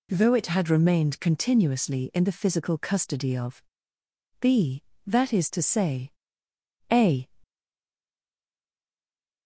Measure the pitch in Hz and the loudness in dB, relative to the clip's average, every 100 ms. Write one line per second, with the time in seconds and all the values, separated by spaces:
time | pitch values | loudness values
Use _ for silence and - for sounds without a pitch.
0 | _ 175 226 247 - 175 165 160 170 175 | _ 0 2 2 0 -2 2 2 4 2
1 | 151 - 170 160 - 247 160 131 - 135 | 0 0 -2 0 2 2 2 -2 -4 -6
2 | 127 175 180 - 196 170 160 160 - 196 | -4 0 -2 0 -2 -2 -2 -4 -2 -4
3 | - 135 135 127 123 - _ _ _ _ | -2 -4 -2 -4 -6 -10 _ _ _ _
4 | _ _ _ _ 254 254 147 135 _ _ | _ _ _ _ 2 2 0 -4 _ _
5 | - 226 262 208 160 - - 220 180 131 | -2 0 2 0 -2 -2 -2 0 -2 -4
6 | 135 _ _ _ _ _ _ _ _ 240 | -8 _ _ _ _ _ _ _ _ 2
7 | 214 131 131 _ _ _ _ _ _ _ | 4 0 -4 _ _ _ _ _ _ _
8 | _ _ _ _ _ _ _ _ _ _ | _ _ _ _ _ _ _ _ _ _
9 | _ _ _ _ | _ _ _ _